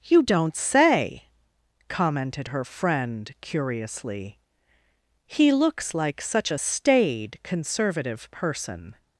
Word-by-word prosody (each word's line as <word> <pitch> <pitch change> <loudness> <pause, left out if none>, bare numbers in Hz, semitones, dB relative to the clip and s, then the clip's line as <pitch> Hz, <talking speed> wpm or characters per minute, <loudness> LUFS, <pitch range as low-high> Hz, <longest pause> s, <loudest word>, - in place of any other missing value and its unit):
"You 340 -1 +7
don't 165 - +1
say!" 295 +5 +4 0.6
commented 140 -6 -2
her 135 0 -4
friend 125 - -3
curiously. 110 - -6 0.9
"He 295 -1 +5
looks 310 - +1
like 155 -3 -3
such 220 -7 -1
a 150 -3 -3
staid, 145 - +2
conservative 165 - -3
person." 110 - -6
150 Hz, 100 wpm, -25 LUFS, -, 0.9 s, You